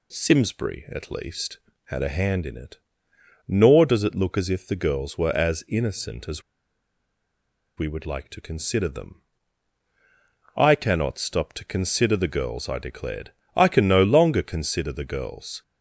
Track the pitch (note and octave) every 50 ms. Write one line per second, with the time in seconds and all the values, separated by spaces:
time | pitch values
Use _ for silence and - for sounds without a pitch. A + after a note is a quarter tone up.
0 | _ _ - - - - - D3 A2+ - - - - A1 G1+ - - - - -
1 | - - - - - C#2+ - - - - - _ _ _ _ _ _ - - C2
2 | C#2 C#2 C2+ E2 F#2+ G2 F#2+ F#2 D#2+ C2+ A#1 A#1 C2 - - _ _ _ _ _
3 | _ _ _ _ _ _ _ _ _ - F#2 G2 G#2+ B2 C#3+ D#3+ E3 C3+ B2 G#2
4 | G2+ - - F#2+ F#2+ F2 - G#2 F2+ F#2 F#2 F2+ - - G#2 E2+ - D#2+ C#2 C2+
5 | C#2 D2 - - E2 D#2+ - - E2 E2+ E2 - - - - A2 A#2+ A2 F#2+ -
6 | - - - B1 - - D2+ - - _ _ _ _ _ _ _ _ _ _ _
7 | _ _ _ _ _ _ _ _ _ _ _ _ _ _ _ - E2 D2+ D2+ D#2
8 | - D#2 C#2+ C2+ - _ - - - - D#2+ D#2+ - - - - F#2+ D#2 C2 -
9 | G1+ - - _ _ _ _ _ _ _ _ _ _ _ _ _ _ _ _ _
10 | _ _ _ _ _ _ _ _ _ _ _ - C3+ D3+ D3+ - - A#2 F#2 E2
11 | D2 C#2 - - - - - F2 D#2 _ _ - - - - F#2+ F#2 - - -
12 | B2 G#2+ G#2+ F#2+ F#2 D#2+ - C#2+ C2 A#1+ A#1 - - - C2 B1+ B1+ B1+ - -
13 | - B1+ G#1 G#1 - - _ _ _ _ _ - F3+ F#3 - - - F#2+ F#2+ F#2+
14 | G2 G2+ B2 D#3 E3+ E3 C#3 G2 - - - E2 D2 - - E2+ D#2 D2 C#2 D2
15 | D2 C2 C#2+ C2+ B1 G#1+ - - - - - - _ _ _ _